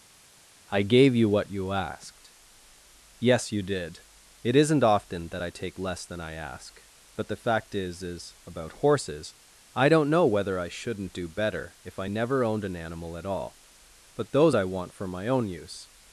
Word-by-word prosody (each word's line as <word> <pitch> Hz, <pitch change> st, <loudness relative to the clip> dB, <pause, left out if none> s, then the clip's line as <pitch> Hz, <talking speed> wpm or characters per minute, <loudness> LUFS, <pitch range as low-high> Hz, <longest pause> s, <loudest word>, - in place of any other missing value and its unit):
"I 100 Hz, 0 st, +2 dB
gave 125 Hz, +5 st, +7 dB
you 115 Hz, -2 st, +5 dB
what 105 Hz, 0 st, +2 dB
you 95 Hz, 0 st, -5 dB
asked." 95 Hz, -3 st, -7 dB, 0.9 s
"Yes, 125 Hz, 0 st, +3 dB
you 105 Hz, -2 st, -2 dB
did. 90 Hz, -3 st, -6 dB, 0.4 s
It 120 Hz, +3 st, +1 dB
isn't 150 Hz, -1 st, +6 dB
often 100 Hz, -6 st, +2 dB
that 90 Hz, 0 st, -7 dB
I 85 Hz, -, -4 dB
take 90 Hz, +1 st, -10 dB
less 95 Hz, -1 st, -5 dB
than 90 Hz, 0 st, -12 dB
I 80 Hz, -1 st, -10 dB
ask. 75 Hz, -4 st, -13 dB, 0.3 s
But -, -, -6 dB
the -, -, -5 dB
fact 110 Hz, -3 st, -1 dB
is 90 Hz, -2 st, -6 dB
is, 85 Hz, -1 st, -11 dB
about 85 Hz, -, -13 dB
horses, 135 Hz, -, +1 dB, 0.4 s
I 130 Hz, +3 st, +5 dB
don't 155 Hz, -2 st, +6 dB
know 170 Hz, +3 st, +6 dB
whether 100 Hz, -3 st, 0 dB
I 90 Hz, -, -4 dB
shouldn't 100 Hz, -3 st, -7 dB
do 90 Hz, -2 st, -7 dB
better 105 Hz, +6 st, -4 dB
if -, -, -15 dB
I 95 Hz, 0 st, -5 dB
never 120 Hz, +5 st, 0 dB
owned 110 Hz, -2 st, -1 dB
an 95 Hz, -3 st, -6 dB
animal 85 Hz, 0 st, -10 dB
at 85 Hz, -, -11 dB
all 100 Hz, -, -6 dB, 0.6 s
but -, -, -7 dB
those 155 Hz, +4 st, +6 dB
I -, -, +4 dB
want 95 Hz, -1 st, -6 dB
for 100 Hz, -, -9 dB
my 90 Hz, +4 st, -8 dB
own 130 Hz, -4 st, +1 dB
use. 90 Hz, -3 st, -12 dB
100 Hz, 185 wpm, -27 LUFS, 90-115 Hz, 0.9 s, gave